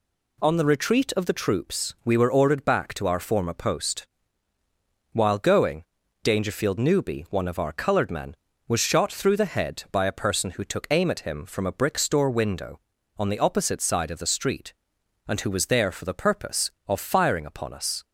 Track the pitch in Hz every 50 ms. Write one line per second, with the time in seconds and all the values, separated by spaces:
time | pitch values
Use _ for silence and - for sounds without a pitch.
0 | _ _ _ _ _ _ _ _ 151 151 165 170 156 147 147 - - - 220 262
1 | 269 - - 190 180 - 180 - - - 110 85 - - - - - - - _
2 | _ 120 117 117 120 123 117 135 139 139 151 139 _ - 127 101 - - - -
3 | 101 92 87 90 - - 110 104 90 85 85 - - 113 87 73 - - - -
4 | - _ _ _ _ _ _ _ _ _ _ _ _ _ _ _ _ _ _ _
5 | _ _ _ 113 107 104 104 104 - 170 196 190 127 85 71 76 - _ _ _
6 | _ _ _ _ _ 123 107 107 104 104 - - 110 101 95 95 123 151 196 190
7 | - - 73 69 78 _ - 95 90 90 85 - 85 76 - - - - 202 190
8 | 127 90 87 76 69 69 80 _ _ _ _ _ _ - 117 113 - - - 156
9 | 202 - - - - 196 202 202 214 165 - 107 85 73 78 - - _ - 98
10 | 95 95 - - - 107 98 - - 95 - - 101 _ - - - _ 147 170
11 | 185 165 107 - - 85 73 76 76 - - - 95 92 87 - 123 156 - -
12 | - - 156 147 143 135 120 117 110 104 95 80 64 62 69 _ _ _ _ _
13 | _ _ _ - 104 101 104 104 139 185 - 208 - - 98 - - - 104 87
14 | 82 80 85 80 87 - - - - 139 92 - - - _ _ _ _ _ _
15 | _ _ _ _ _ - 107 - - 110 95 92 - - 123 123 107 92 - -
16 | - 92 90 - - 208 202 - - - - - - - _ _ _ - 101 -
17 | - - - 190 180 147 104 82 76 73 _ - - 62 62 - - - - -
18 | - _